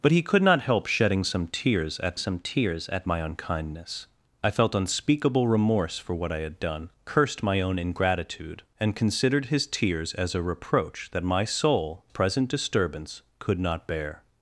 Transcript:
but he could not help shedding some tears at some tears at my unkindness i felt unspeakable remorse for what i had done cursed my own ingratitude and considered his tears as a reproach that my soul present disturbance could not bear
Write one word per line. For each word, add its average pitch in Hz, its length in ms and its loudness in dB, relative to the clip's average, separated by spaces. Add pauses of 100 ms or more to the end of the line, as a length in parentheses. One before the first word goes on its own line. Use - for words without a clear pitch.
but 147 100 6
he 170 120 6
could 196 180 4
not 185 200 6
help 113 260 2
shedding 95 360 4
some 90 240 0
tears 85 520 0
at 90 200 -4
some 92 220 -4
tears 87 500 -2
at 92 180 -4
my 85 120 0
unkindness 80 880 -6 (360)
i 104 80 2
felt 110 240 2
unspeakable 127 720 2
remorse 107 520 2
for - 160 -6
what 85 160 -4
i 78 80 -2
had 78 200 -8
done 80 320 -6 (140)
cursed - 380 0
my 98 180 2
own 92 160 0
ingratitude 85 880 -2 (160)
and 107 160 2
considered 127 520 0
his 139 200 -2
tears 82 460 -2
as 90 200 -2
a 92 80 0
reproach - 720 -4
that 87 120 -2
my 92 220 0
soul 87 600 0
present 123 420 0
disturbance 80 760 -2 (160)
could 95 200 -2
not 85 280 -2
bear 78 360 -6 (200)